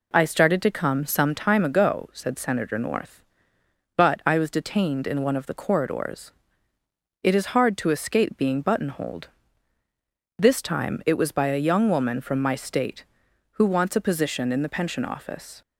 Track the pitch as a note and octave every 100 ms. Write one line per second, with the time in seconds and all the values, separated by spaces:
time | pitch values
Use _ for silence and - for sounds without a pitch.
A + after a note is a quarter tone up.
0 | _ E3 D#3 - D#3+ F#3 G#3 - D3 C3+
1 | D3+ - D3 D3 - G#3+ D#3 D#3 G3 -
2 | - - B2+ C3+ - B2 G#2+ G#2+ A#2+ -
3 | - - _ _ _ _ _ _ _ -
4 | E3+ - - D#3+ D#3 D#3 - G#3+ F3+ C3+
5 | C3 C#3+ C#3 C#3 - - - F#3+ C3 A#1+
6 | - - - _ _ _ _ _ _ _
7 | _ _ F#3+ G3 G3 B3 B3 G3 E3+ D3+
8 | - A3 G#3+ - C3+ C3+ E3 A3 C#3+ -
9 | A#1+ E2 - _ _ _ _ _ _ _
10 | _ _ _ - A3 C4+ - D3+ B2+ -
11 | - E3 D3+ - C#3 C#3 D3+ F#3 A3+ D#3+
12 | B2 B2+ - C3+ C3+ C3 - C#3+ B2+ -
13 | - _ _ _ _ - G#3+ F3+ F3+ A3
14 | G3+ E3 D3 - B2 B2+ D3+ - F3 -
15 | - - - - - - _